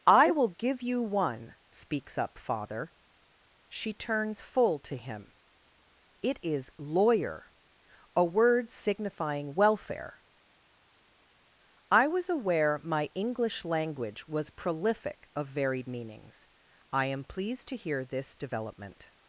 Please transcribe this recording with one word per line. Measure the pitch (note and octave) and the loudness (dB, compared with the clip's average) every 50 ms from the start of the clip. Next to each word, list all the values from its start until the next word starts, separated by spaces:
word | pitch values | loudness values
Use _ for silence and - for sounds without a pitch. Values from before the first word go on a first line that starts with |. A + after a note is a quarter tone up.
| _ | _
"I | - F#3+ A#3 D4 F4 | 8 10 10 8 8
will | E4+ D4+ C4 | 6 4 2
give | G#3 E3+ - A3+ B3+ C#4 B3 | 2 2 -2 -2 -2 0 0
you | B3 A#3+ B3 B3 A#3 | -2 -2 -2 0 -2
one," | G#3 G3+ G3+ F#3 C3+ A#2 A#2 A#2 A#2 - _ _ _ | 0 0 0 0 0 -2 -6 -10 -16 -18 _ _ _
speaks | - - - _ D3 C#3 - - - | -10 -10 -6 _ -6 -6 -6 -6 -4
up | C#3+ A#2 - _ - | -4 -4 -4 _ -12
father. | - - A#2+ G#2+ G#2 - A2 A2 C#3+ E3+ _ _ _ _ _ _ _ _ _ _ _ _ _ _ _ _ | -6 -4 -4 -4 -4 -6 -6 -8 -8 -8 _ _ _ _ _ _ _ _ _ _ _ _ _ _ _ _
She | - - - A3 G#3 | -8 -6 -6 -6 -6
turns | _ - - A3 G#3+ G#3+ G#3+ G#3+ - | _ -6 -4 -2 -2 -2 -4 -6 -8
full | - - - C4 B3 G#3 D#3+ C#3+ | -10 -2 2 4 4 4 2 0
to | - - D3 | -4 -8 -10
him. | B2 A2+ C3 A2 G#2 G2 - _ _ _ _ _ _ _ _ _ _ _ _ _ _ _ _ _ _ - | -8 -8 -8 -10 -10 -10 -16 _ _ _ _ _ _ _ _ _ _ _ _ _ _ _ _ _ _ -2
"It | A#3+ C#4 - | -2 -2 -2
is | - E3 D3+ C#3 C3 - _ - | -4 -4 -4 -4 -4 -8 _ -12
lawyer, | C#3+ D3 D#3 F3+ G#3 A3+ A#3+ G3+ C#3 F#2+ D#2 D#2 - - _ _ _ _ _ _ _ _ - - - _ _ | -8 -2 2 4 4 4 4 2 0 -4 -6 -10 -14 -20 _ _ _ _ _ _ _ _ -20 -20 -20 _ _
a | F3+ F3+ | 2 2
word | E3+ E3 G#3 A3+ A#3+ A#3+ B3 A#3+ A3+ | 4 4 4 6 6 6 4 0 -2
signifying | - - - G#3+ G3 - G#3+ G3 - - E3 D3+ D3 D3 D3 C#3+ C#3 | -6 -2 0 -2 -2 -2 -4 -6 -4 -4 -4 -2 -2 -4 -4 -4 2
welfare." | F3 G3+ G#3+ G#3+ G3+ - - - - - - - - _ _ _ _ _ _ _ _ _ _ _ _ _ _ _ _ _ _ _ _ _ _ _ _ _ _ _ _ _ _ _ _ _ _ | 4 6 6 4 2 -4 -10 -10 -8 -10 -12 -14 -20 _ _ _ _ _ _ _ _ _ _ _ _ _ _ _ _ _ _ _ _ _ _ _ _ _ _ _ _ _ _ _ _ _ _
I | F#3 A3 C4 | 6 6 6
was | D4+ E4+ F#4 F4 - | 6 2 -2 0 0
aware | F4 D4 G#3+ F#3+ F3 D#3+ D3+ D3+ D3 D3 | -2 0 2 2 4 4 4 4 2 0
my | - E3 D#3+ D3+ D3+ - _ | -2 -2 0 0 -2 -2 _
English | F3+ G3+ A#3+ B3 - A#3+ A3 - - - | -4 -4 -2 0 0 -2 -2 -2 -4 -4
language | E3 E3 D#3+ D#3+ D#3+ D3+ C#3 A#2+ G#2+ G#2+ - - - | -2 -2 0 0 -2 -4 -4 -6 -6 -6 -12 -10 -4
was | D#3 D3+ D3 - | -4 -4 -4 -4
prolific | _ - - F#3 E3 D#3+ F3 A3 A3 - - - - _ - _ _ | _ -6 -4 -4 -4 0 0 -2 -2 -2 -6 -10 -10 _ -20 _ _
of | C#3+ D3 C3+ | -8 -8 -4
varied | C3+ D3 C#3 C3+ C3 C3 B2 | -2 -2 0 0 0 -2 -6
meanings. | C3 B2 A#2+ A#2 A2 G#2+ A2 G#2+ A2 - - - _ _ _ _ _ _ _ _ _ | -6 -8 -8 -8 -10 -14 -16 -18 -16 -14 -14 -16 _ _ _ _ _ _ _ _ _
I | - C3+ C3+ | -2 0 0
am | C3+ C3+ C3+ C#3 | 0 -2 -6 -8
pleased | - - F#3+ F#3+ G#3+ B3+ B3+ - - | -8 -6 -6 -4 -4 -6 -6 -6 -8
to | C#4 | -8
hear | A3+ - E3+ D3 C3+ C3 | -6 -4 -4 -4 -4 -4
this | B2+ B2+ C3 C3+ - - | -4 -6 -4 -4 -6 -8
development. | _ D3 B2 B2 A2 A2 G#2+ - - G2+ G2 - _ - - _ _ _ | _ -8 -6 -6 -6 -6 -8 -10 -12 -16 -16 -14 _ -18 -18 _ _ _